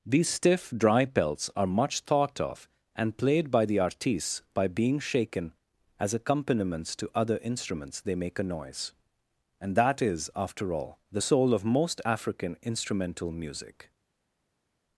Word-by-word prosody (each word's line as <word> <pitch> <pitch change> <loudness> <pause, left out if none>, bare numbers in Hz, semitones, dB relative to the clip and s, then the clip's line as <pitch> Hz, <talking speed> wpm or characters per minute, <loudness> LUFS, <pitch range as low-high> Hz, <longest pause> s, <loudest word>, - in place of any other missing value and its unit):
These 145 - +4
stiff, 180 -5 +3
dry 115 +3 +6
pelts 75 - 0
are 100 -1 +2
much 140 +11 +2
thought 145 -2 +1
of, - - -6 0.3
and 110 -1 -2
played 140 +4 +3
by 115 -3 +5
the 105 -1 +1
artistes 90 -2 0
by 95 -1 +3
being 115 +10 +1
shaken 95 - -2 0.5
as 105 +3 0
accompaniments 115 - -1
to - - -7
other 110 -1 +1
instruments 115 - -5
they 95 - -3
make 90 +1 -5
a - - +1
noise, 80 -8 -6 0.7
and 100 +1 -5
that 125 +4 +4
is 80 -3 0
after - - -4
all - - -5
the 105 0 -2
soul 130 +4 +5
of 105 0 0
most 145 +9 +2
African 110 -5 -2
instrumental 95 -7 -3
music. 80 -4 -10
110 Hz, 150 wpm, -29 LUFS, 90-130 Hz, 0.7 s, dry